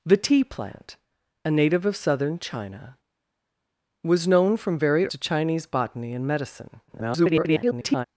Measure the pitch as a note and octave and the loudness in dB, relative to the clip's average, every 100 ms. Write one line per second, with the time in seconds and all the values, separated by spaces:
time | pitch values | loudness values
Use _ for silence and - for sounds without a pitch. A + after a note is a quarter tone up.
0 | D#3+ G3+ - C#4+ C4 - G#2 - - - | 4 2 4 2 2 -6 -10 -12 -20 -20
1 | _ _ _ _ D#3 D3+ D3+ F3 G3 G3+ | _ _ _ _ 0 4 4 2 0 -2
2 | E3 C#3 C#3+ E3+ - B2 G2+ G2 - C3 | -2 0 -2 -4 -8 -8 -10 -12 -16 -20
3 | _ _ _ _ _ _ _ _ _ _ | _ _ _ _ _ _ _ _ _ _
4 | E3 F3 E3+ F3+ F#3 A3 - D#3+ D3+ D3+ | 0 2 4 4 4 0 -2 0 2 2
5 | F#3+ C#3+ - D#3 D#3+ E3 - C3+ A#2 B2 | 0 -4 -4 -2 0 -2 -2 -4 -4 -6
6 | A#2 B2 C3+ D3 C#3 - - - _ - | -8 -6 -2 -2 -4 -10 -18 -20 _ -8
7 | A2+ C3 E3+ D#3+ - D#3 A#3+ A#2+ - C3+ | -4 0 2 2 2 0 0 -2 -2 -2
8 | A#2+ | -2